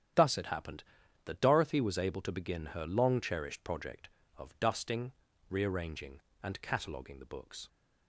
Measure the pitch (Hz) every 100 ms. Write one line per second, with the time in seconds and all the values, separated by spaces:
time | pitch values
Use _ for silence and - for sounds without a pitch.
0 | _ - 156 - 87 78 - 76 - -
1 | _ _ - 82 127 151 160 147 110 90
2 | 95 92 - 92 90 85 78 87 80 101
3 | 127 127 - 85 71 - - 80 67 -
4 | - _ _ - 73 - 113 - - 117
5 | 123 _ _ _ _ 95 101 92 85 78
6 | 71 67 _ _ 98 95 - 135 - 71
7 | 62 67 64 69 - - - _ _ _